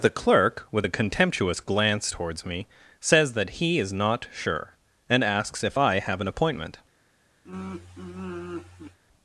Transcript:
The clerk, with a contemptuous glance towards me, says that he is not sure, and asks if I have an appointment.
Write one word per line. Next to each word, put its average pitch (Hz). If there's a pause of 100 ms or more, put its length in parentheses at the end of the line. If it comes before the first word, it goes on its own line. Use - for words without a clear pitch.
The 214
clerk, -
with 104
a 95
contemptuous 104
glance 104
towards 82
me, 90 (340)
says 156
that 104 (140)
he 170
is 95
not 107
sure, - (340)
and 123
asks 104
if 107
I 117
have 92
an 101
appointment. - (2500)